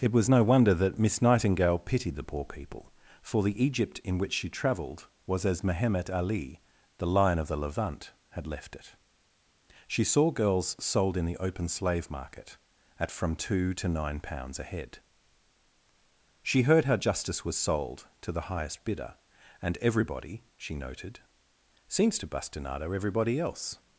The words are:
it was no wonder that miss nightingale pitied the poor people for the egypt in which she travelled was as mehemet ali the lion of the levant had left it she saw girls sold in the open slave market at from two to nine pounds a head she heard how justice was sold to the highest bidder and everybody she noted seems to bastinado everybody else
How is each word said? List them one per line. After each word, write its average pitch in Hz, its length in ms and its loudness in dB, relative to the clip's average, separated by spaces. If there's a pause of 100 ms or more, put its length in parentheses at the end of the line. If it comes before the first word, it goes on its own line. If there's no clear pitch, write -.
it 120 100 2
was 113 160 4
no 123 160 8
wonder 113 300 8
that 92 240 2
miss 110 240 2
nightingale 95 560 4
pitied 87 400 -2
the 65 80 -8
poor 71 220 -6
people - 480 -14 (280)
for 104 220 0
the 104 220 2
egypt 123 340 -2
in 92 180 -2
which 92 140 -2
she - 160 -4
travelled 85 600 -4 (160)
was 92 180 -2
as 92 180 2
mehemet 95 480 0
ali 90 520 -4 (380)
the 87 60 -2
lion 92 320 4
of 80 120 -2
the 76 80 -2
levant 73 560 -6 (160)
had 78 180 -8
left - 280 -10
it - 200 -20 (920)
she 110 180 2
saw 156 260 4
girls 98 480 2
sold 95 380 0
in 85 80 0
the 85 100 -2
open 92 320 -4
slave 87 420 -2
market - 480 -12 (400)
at - 140 -4
from 82 240 -2
two 92 380 0
to 92 160 -2
nine 76 320 -2
pounds 65 360 -10
a 69 60 -8
head 76 360 -10 (1400)
she 131 200 2
heard 147 240 6
how 131 100 4
justice - 480 -2
was 82 140 -4
sold 69 500 -2 (140)
to - 100 -8
the 82 160 -6
highest 80 380 -6
bidder 73 300 -6 (460)
and 90 200 -2
everybody 107 600 0 (120)
she - 200 -10
noted 67 440 -10 (680)
seems 214 300 2
to - 80 -6
bastinado 71 680 -6
everybody 110 440 0
else - 420 -6 (180)